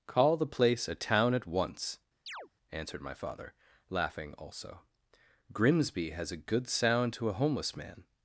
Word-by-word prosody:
"Call 150 +6 +5
the 155 -2 0
place 120 -4 +3
a - - -5
town 115 +2 +3
at 125 -6 -1
once," 90 +2 -3 0.7
answered 80 +1 -8
my - - -9
father, - - -10 0.4
laughing 75 -2 -3
also. - - -13 0.7
"Grimsby 115 - +2
has 85 +3 -6
a 80 -4 -10
good 115 +9 -2
sound 120 0 +3
to 115 - -2
a 100 - -3
homeless 140 -1 0
man." - - -14
115 Hz, 155 wpm, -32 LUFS, 90-125 Hz, 0.7 s, Call